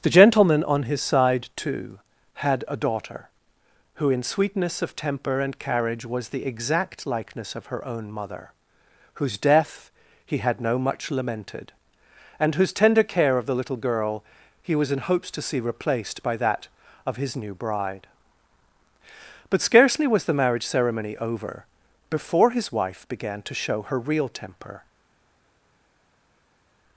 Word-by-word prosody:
The - - +3
gentleman 190 -5 +9
on 145 -1 +1
his 135 +2 -2
side 125 -4 +3
too - - -6 0.4
had - - 0
a - - -4
daughter, - - -4 0.7
who 145 - 0
in 125 -2 0
sweetness 190 - -1
of - - -4
temper 140 -2 -3
and 135 0 -3
carriage 115 0 -2
was 125 -1 -5
the - - -6
exact 135 +8 -2
likeness 115 -6 -6
of - - -11
her - - -7
own 115 -3 -7
mother, 105 -2 -10 0.7
whose 130 -8 -3
death 150 +5 +3 0.4
he - - -3
had - - -1
no 120 +2 0
much 135 +4 -3
lamented, 120 -6 -6 0.7
and 155 0 +2
whose 190 +3 +2
tender 220 +1 +6
care 165 -11 +2
of 125 - -2
the 135 - -1
little 130 +1 -3
girl 110 -4 -2 0.4
he 170 - -2
was 150 -2 +1
in 140 -1 -1
hopes 180 +2 -1
to - - -6
see 135 - -2
replaced 120 0 -4
by - - -1
that - - -1 0.4
of - - -4
his 135 -1 -4
new 105 -6 -7
bride. 100 -1 -5 1.4
But 190 - +2
scarcely 270 +5 +7
was 215 -5 +2
the 165 - 0
marriage 125 -4 +1
ceremony 115 -4 -1
over, 115 -2 -6 0.4
before 165 +8 +4
his 240 -3 -3
wife 95 0 -4
began 105 0 -7
to - - -9
show 105 - -2
her 130 - -1
real 150 +1 -1
temper. - - -14
130 Hz, 150 wpm, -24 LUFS, 115-155 Hz, 1.4 s, gentleman